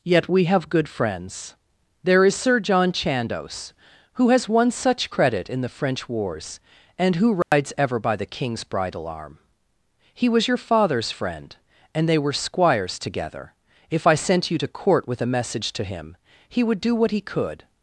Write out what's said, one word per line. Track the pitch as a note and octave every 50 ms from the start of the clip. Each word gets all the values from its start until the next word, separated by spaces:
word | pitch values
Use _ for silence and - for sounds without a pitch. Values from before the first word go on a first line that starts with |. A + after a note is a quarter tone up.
| _
Yet | F3 F3 E3 D#3+
we | - F3+ F#3+ F3+
have | D#3+ G3 F#3 D#3 -
good | - E3 D3+ -
friends. | - - B2 A2 F#2+ F2 F2+ F#2 - - - - - _ _ _ _ _ _ _ _ _ -
There | F3+ F#3 F#3 F#3+
is | G3 G3
Sir | - - B3+ B3 A#3+
John | F#3+ - G3 F#3 F3+ F3+
Chandos, | F3 - - F3 C#3 B2 A#2 A2 G#2+ E2 C#2+ - - - - - _ _ _ _ _ _ _ _ _
who | - B3+ A#3
has | B3+ B3+ - -
won | A3 A3+ A#3+ B3
such | - - - C4 B3 - - -
credit | - - D#3+ C3 A2 F#2 F2 -
in | B2+ C3
the | B2+ A2+
French | - - D3+ C3+ C3 - - -
wars | A#2+ A2 G#2 F#2 D#2+ D#2 - - - - _ _ _ _ _ _ _
and | - F3+ F#3 F3+
who | E3 G#3+ A#3+
rides | G#3+ E3+ - _ D3+ D3 C#3 - -
ever | - C#3+ B2+ B2+ A2+
by | G#2 A#2+ G#2+
the | F#2+ G2+
King's | - - - C#3+ B2 A#2 A2
bridle | - _ - G2 F#2 F#2 E2+ F2+ D#2+ E2
arm. | D#2+ D#2 D2+ D2+ D2 _ _ _ _ _ _ _ _ _ _ _ _ _ _ _ _
He | - B3 A#3+
was | A3+ A3+ G#3+
your | - B3
father's | A#3 - - A3+ A3 G#3 F3 C#3+ A#2 G#2+ -
friend | - - A2 F#2 E2 D2+ C#2+ D2 - _ _ _ _ _ _ _ _
and | D#3 D#3+ E3
they | D#3+ D#3
were | C#3 D3
Squires | C3 - - - - F#3 F3+ E3 C3+ G#2+ F#2 F2+ - -
together. | - A2 F#2 F#2+ D#2+ D#2 - - C2 - _ _ _ _ _ _ _ _
If | D#3+ D#3+ -
I | E3+ D#3
sent | D3+ - - F#3+ F3+ - -
you | F3
to | D3 D3 -
court | _ - - G3+ F3 C#3 - -
with | B2 -
a | B2 A#2+
message | B2+ B2 A#2 - - A#2+ G#2 - -
to | - G#2+
him | F#2 G2+ E2+ D2+ D#2 F2+ _ _ _ _ _ _ _
he | - A#3+ A#3+
would | A3 A#3 F3
do | - A#3 A#3+
what | A3 A3+ G#3
he | G#3 G#3
could." | _ - - D#3+ A2 D#2+ D2+ - _ _ _ _